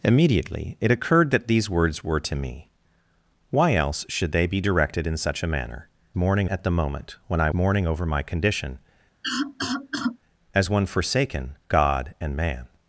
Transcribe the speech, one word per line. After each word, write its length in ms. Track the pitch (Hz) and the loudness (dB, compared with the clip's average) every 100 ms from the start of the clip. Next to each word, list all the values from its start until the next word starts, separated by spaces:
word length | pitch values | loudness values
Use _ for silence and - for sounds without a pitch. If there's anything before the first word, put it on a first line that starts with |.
Immediately 720 | 104 123 165 98 - - - - | 4 4 6 2 2 0 0 -2
it 120 | 110 | 0
occurred 400 | 120 - 165 151 | 0 4 4 4
that 160 | 127 - | 2 2
these 220 | 113 104 | 0 2
words 340 | 85 82 78 | 2 2 0
were 160 | 82 78 | -2 -2
to 160 | - | -2
me; 340 | 71 67 64 - _ _ _ _ _ _ _ _ | -6 -6 -10 -20 _ _ _ _ _ _ _ _
why 240 | 131 170 | 0 2
else 320 | 95 71 76 - | 2 0 -4 -8
should 240 | - 85 | -4 0
they 160 | 85 87 | 0 2
be 140 | 98 | 0
directed 460 | 98 87 73 - 80 | 2 2 2 0 -4
in 100 | 80 | -2
such 260 | - 69 | -4 -4
a 40 | 82 | -2
manner, 420 | 76 58 58 - _ _ 95 | -2 -4 -12 -16 _ _ -2
mourning 320 | 90 98 90 | 0 2 0
at 180 | 95 | -2
the 60 | - | 0
moment 460 | 85 73 69 - - - | 0 0 -4 -12 -20 -4
when 120 | 85 | 0
I 100 | 78 | 2
mourning 320 | 90 92 101 85 | 2 2 2 0
over 180 | 80 | -2
my 180 | 85 73 | -2 -2
condition, 560 | - 85 104 98 69 65 _ _ _ _ - 247 285 - 254 269 - 294 - - _ _ _ | -2 0 0 -2 -8 -12 _ _ _ _ -8 -6 -6 -6 -6 -6 -6 -4 -4 -6 _ _ _
as 140 | 98 95 | -2 0
one 180 | 104 98 | 0 0
forsaken 680 | 95 85 131 135 73 64 71 _ | -2 -2 -2 -2 -4 -8 -12 _
God 440 | 82 71 69 65 - | 2 2 0 -6 -8
and 140 | 78 69 | -6 -2
man? 340 | 82 64 62 _ | -2 -4 -12 _